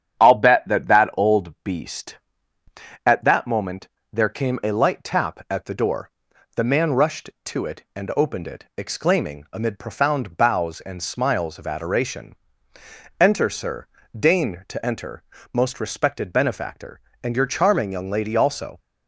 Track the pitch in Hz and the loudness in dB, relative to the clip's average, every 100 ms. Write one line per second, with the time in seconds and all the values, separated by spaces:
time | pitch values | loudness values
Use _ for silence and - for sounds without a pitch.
0 | _ _ 117 139 123 123 - 101 90 107 | _ _ 6 8 6 4 4 -2 4 4
1 | 110 - 104 107 85 - - 87 - - | 4 2 2 2 0 -10 -6 -6 -8 -14
2 | - - _ _ _ _ _ - - - | -16 -20 _ _ _ _ _ -20 -20 -2
3 | - 117 - - - 113 95 95 - _ | 2 4 4 2 0 -2 -2 -8 -12 _
4 | _ 107 107 - 131 127 107 104 156 - | _ 0 0 0 -4 -2 -2 2 0 0
5 | - 180 90 - - 95 - 95 110 62 | -4 -2 -2 -8 -8 -6 -6 -2 -2 -2
6 | - _ _ _ _ - 117 143 165 127 | -8 _ _ _ _ -4 0 0 2 2
7 | 156 - - _ - 151 82 - _ - | 0 -2 -16 _ -8 -6 -6 -8 _ -10
8 | 98 - 151 95 78 65 - - 98 - | -4 -2 0 -2 -8 -12 -14 -12 -10 -4
9 | 165 185 87 73 76 104 113 101 107 - | 0 0 -2 -10 -12 -6 -6 -6 -14 0
10 | 147 147 107 85 117 101 85 82 95 92 | 0 0 -4 2 2 2 -2 -6 -12 -10
11 | - - 131 107 82 78 80 78 85 107 | -10 -2 0 0 -2 -6 -8 -6 -2 -2
12 | 131 - 55 - _ _ _ - - - | -2 -8 -14 -20 _ _ _ -20 -20 -20
13 | - _ 190 214 110 - 92 62 - _ | -20 _ 4 4 -2 -2 -6 -8 -14 _
14 | _ 110 147 185 131 87 - 127 120 113 | _ 0 2 2 -2 -6 -8 -6 -4 -4
15 | 71 57 _ - - 123 127 - 107 - | -8 -12 _ -20 -6 0 0 -2 -8 -2
16 | 143 - 95 127 139 - - - - - | -2 -2 -2 0 0 -4 -10 -10 -18 -18
17 | _ _ 123 120 131 - 185 185 104 92 | _ _ -6 -2 -2 0 2 2 -2 -4
18 | 95 104 107 110 139 - - - _ _ | -4 -4 -2 0 0 -2 -12 -14 _ _